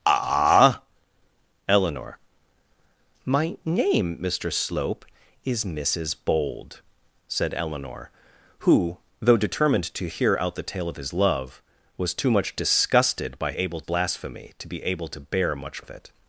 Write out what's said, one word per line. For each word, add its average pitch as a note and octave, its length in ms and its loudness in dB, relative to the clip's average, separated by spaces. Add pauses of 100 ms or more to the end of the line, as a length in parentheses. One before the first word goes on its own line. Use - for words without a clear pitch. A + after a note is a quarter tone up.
'Ah! D2+ 760 6 (840)
Eleanor' D2+ 500 2 (1080)
'My D3+ 300 0 (100)
name, D#3+ 540 2
Mister F2 300 -4
Slope, D#2+ 560 -4 (400)
is B2 180 -2
Missus D#2+ 520 -4
Bold,' C#2+ 640 -2 (460)
said E2 260 -2
Eleanor, C#2 560 -6 (500)
who, G2 380 4 (240)
though A#2 160 6
determined G#2+ 560 0
to F2 160 -6
hear A2 280 0
out F2 180 -2
the E2+ 80 -6
tale F2 260 -6
of D#2 80 -8
his C#2 160 -8
love, E2 480 0 (360)
was F2+ 180 -2
too C3 160 0
much A2+ 240 2
disgusted - 800 0
by D2 180 -4
able E2+ 260 -4
blasphemy E2+ 760 -6
to D#2+ 100 -14
be E2+ 140 -8
able F2 260 -4
to D#2 120 -12
bear E2+ 340 -2
much C#2 280 -10
of - 120 -18
it. - 200 -16 (180)